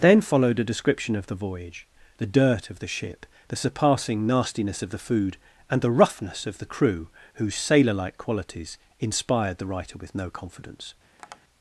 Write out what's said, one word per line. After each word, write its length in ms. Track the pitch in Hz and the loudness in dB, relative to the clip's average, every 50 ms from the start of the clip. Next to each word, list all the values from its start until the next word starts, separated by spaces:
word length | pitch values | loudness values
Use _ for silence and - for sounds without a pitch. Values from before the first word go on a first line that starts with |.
Then 200 | - 175 208 214 | 10 8 8 8
followed 380 | - - 151 135 127 120 117 120 | 6 4 4 4 4 4 4 2
a 40 | 117 | 0
description 520 | 117 110 - - 147 - - - - 110 | -2 -4 0 0 0 0 0 -2 -2 -2
of 120 | 101 95 | -2 -2
the 80 | - 107 | -6 -8
voyage, 520 | 92 104 95 92 90 87 87 - - - _ _ _ - _ _ _ | -6 -6 -8 -8 -8 -12 -14 -16 -18 -20 _ _ _ -20 _ _ _
the 80 | 113 | -8
dirt 440 | 101 98 135 135 131 120 98 - - | 2 4 6 6 6 4 2 -2 -12
of 80 | 95 - | -12 -10
the 80 | - | -8
ship, 400 | 98 - - - 98 - _ - _ _ - _ | -8 -8 -8 -8 -10 -10 _ -20 _ _ -20 _
the 80 | _ - | _ -8
surpassing 720 | - - 127 - - 156 143 139 131 - - 117 107 110 | -4 -4 -4 -2 2 4 4 4 2 0 -2 -2 0 0
nastiness 560 | 113 127 127 113 - - - 104 101 90 - 107 | 2 2 2 0 0 -4 -4 -4 -4 -4 -6 -8
of 80 | 90 | -8
the 60 | 107 98 | -8 -12
food, 380 | - - 123 107 98 95 - - _ _ _ _ _ _ | -4 -2 -2 0 0 -2 -4 -8 _ _ _ _ _ _
and 100 | 135 123 | -2 0
the 80 | - 120 | 0 2
roughness 560 | 120 143 202 - - - 107 90 - - - | 4 4 4 4 2 -10 -10 -10 -10 -8 -10
of 140 | 110 101 - | -10 -10 -10
the 60 | 107 | -12
crew, 420 | - - - 156 120 95 82 82 - _ - - - _ | -12 0 2 2 2 2 -2 -8 -12 _ -20 -20 -20 _
whose 200 | - 113 104 - | -4 -4 -4 -4
sailor 380 | - - - 156 147 131 117 104 | -6 0 4 6 6 6 4 2
like 220 | 98 92 - - | -2 -4 -6 -10
qualities 600 | - - - 113 104 104 - - 85 80 - - _ _ _ _ _ | -10 -6 -6 -4 -4 -6 -8 -12 -14 -14 -14 -16 _ _ _ _ _
inspired 580 | 127 113 101 - - - 127 117 107 98 90 | -6 -4 -4 -6 0 0 0 2 2 -2 -4
the 80 | - 101 | -6 -8
writer 320 | 95 95 92 90 - - | -6 -6 -8 -8 -10 -14
with 160 | 95 - - - | -16 -16 -10 -8
no 160 | 98 92 87 | -8 -8 -8
confidence. 640 | - - 98 87 - - - - - - - - - _ _ _ _ _ - _ - _ _ _ _ _ | -10 -12 -14 -14 -16 -18 -18 -18 -18 -16 -18 -18 -18 _ _ _ _ _ -20 _ -20 _ _ _ _ _